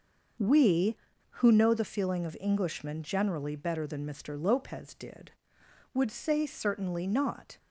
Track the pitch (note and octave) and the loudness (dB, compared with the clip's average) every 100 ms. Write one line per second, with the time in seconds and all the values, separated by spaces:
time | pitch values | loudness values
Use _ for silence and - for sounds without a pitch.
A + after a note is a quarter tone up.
0 | _ _ _ - G3+ D4+ A#3+ E3 G3 - | _ _ _ -4 2 6 6 4 0 -2
1 | _ _ _ - A#3+ A3 A3 A3 G#3+ - | _ _ _ 4 6 8 6 2 -2 -2
2 | F#3 F3+ E3+ D#3+ G3+ G3+ F3+ - D3 D#3 | -2 -2 -4 -4 -2 0 0 -4 -8 -8
3 | D#3 G3 G#3 E3 C#3+ D3 E3+ D#3+ D3+ C#3+ | -4 -2 0 -2 -4 -4 -4 -4 -4 -4
4 | D3 C#3+ - D3 E3+ B3+ - C3+ C#3 - | -6 -8 -10 -4 0 0 -2 -12 -12 -14
5 | B2+ - - _ _ _ _ - _ B3+ | -14 -14 -20 _ _ _ _ -20 _ -2
6 | B3 - - D4+ D4+ - G#3 G3 F#3 F3 | -2 -2 -2 0 0 -2 -4 -2 -4 -2
7 | F#3 A3 C#4 - - - _ | 0 0 0 -4 -16 -20 _